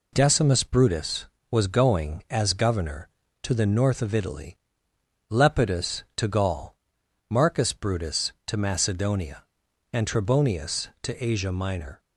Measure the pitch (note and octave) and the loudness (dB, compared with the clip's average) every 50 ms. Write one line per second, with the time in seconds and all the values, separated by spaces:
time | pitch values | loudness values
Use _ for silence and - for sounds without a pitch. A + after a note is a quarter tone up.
0 | _ _ _ - C3+ D3 - - D#3 C#3+ C3 A2+ - - - B2+ C3 A2+ E2+ D#2 | _ _ _ 4 4 4 4 4 4 4 4 2 0 0 4 4 4 4 2 -2
1 | - - - - - - _ _ _ _ - A#2 G2+ F#2 F#2 A#2+ C3 C3 G#2 E2 | -6 -8 -10 -10 -10 -14 _ _ _ _ 0 0 0 2 2 4 4 4 4 2
2 | D#2 D2+ D#2+ G2+ - _ B2 A2+ G#2+ G2 F#2+ F#2+ A2+ A#2 A#2 G#2 E2+ D#2 D2+ E2 | -2 -4 -8 -10 -10 _ -2 -2 0 0 0 0 0 0 0 0 -4 -4 -6 -12
3 | - _ _ _ _ _ _ _ - - B2+ A2+ G#2+ G2+ G#2 A2+ C3 C3+ A#2+ - | -14 _ _ _ _ _ _ _ -4 -2 0 2 2 2 2 2 2 2 0 0
4 | B2 G#2 G#2+ A2 F#2 D#2 C#2+ C#2 C#2 D#2 - _ _ _ _ _ _ _ _ _ | -4 -2 -2 -2 -2 -2 -8 -10 -12 -14 -18 _ _ _ _ _ _ _ _ _
5 | _ _ _ _ _ _ G#2+ A#2 C#3 D3+ - - B2 F#2+ F#2 E2+ - - - - | _ _ _ _ _ _ 2 4 4 4 4 2 0 0 0 -4 -4 -6 -8 -10
6 | - _ _ - A2+ G#2 F#2+ G#2+ G2+ F#2 D#2+ D#2 - - _ _ _ _ _ _ | -12 _ _ -4 -4 0 2 2 2 2 0 -2 -8 -16 _ _ _ _ _ _
7 | _ _ _ _ _ _ G#2+ A#2+ D3 E3 - - B2 - - _ - G#2 F#2 E2+ | _ _ _ _ _ _ 2 2 2 2 2 0 -2 -2 -2 _ -2 -2 -2 -2
8 | E2 D#2 - - - - _ _ _ - - G#2 G2+ G2 F#2+ D#2+ - - F#2+ F2 | -4 -4 -4 -4 -6 -6 _ _ _ -6 -4 -2 -2 -2 0 -2 -2 -2 -2 -2
9 | G2 G2+ G#2 G2 E2+ C#2+ C#2+ - _ _ _ _ _ _ _ _ _ _ - A#2+ | -2 -2 0 -2 -4 -6 -10 -18 _ _ _ _ _ _ _ _ _ _ -4 -2
10 | G#2+ - - A#2 G2 G2 B2+ C#3+ D3 C3 F#2+ D#2 D2 - - - - - _ _ | -2 0 -2 -2 0 2 2 2 2 2 0 -2 -6 -6 -8 -8 -8 -10 _ _
11 | - - A#2+ - A#2+ A#2 A2+ G2+ F#2+ F#2+ F#2 F#2 F#2+ F#2+ F#2+ F2+ D#2+ C#2 - _ | -10 -10 -8 -4 -4 -2 -2 -2 -2 -4 -4 -4 -4 -4 -4 -6 -8 -10 -16 _
12 | _ _ _ | _ _ _